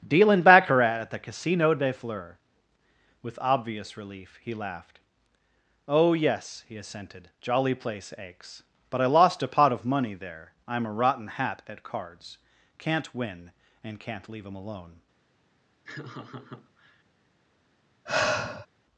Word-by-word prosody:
"Dealing 205 +5 +5
baccarat 130 -11 +7
at 110 - -11
the 110 - -8
Casino 155 - 0
des 140 -4 -2
Fleurs." 105 -9 -12 0.8
With 115 -1 -12
obvious 115 -6 -3
relief 100 -3 -17
he 120 - -9
laughed. 105 -3 -12 0.9
"Oh, 160 +4 +4
yes," 155 -2 -3
he 110 - -15
assented; 95 -3 -16
"jolly 130 +1 -1
place, 115 -6 -10
Aix. 90 -1 -17 0.3
But 130 - -3
I - - +3
lost 165 +7 +4
a - - -2
pot 145 -2 +4
of 120 -1 -6
money 125 -4 -2
there. 85 -3 -16
I'm 120 -1 -4
a 110 - -8
rotten 115 0 -1
hat - - -6
at - - -16
cards. - - -13 0.4
Can't 160 -2 -4
win, 95 -9 -10 0.3
and 110 -2 -13
can't 105 -3 -12
leave 110 -2 -15
'em 100 -1 -14
alone." 95 -4 -15
115 Hz, 125 wpm, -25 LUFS, 100-135 Hz, 0.9 s, baccarat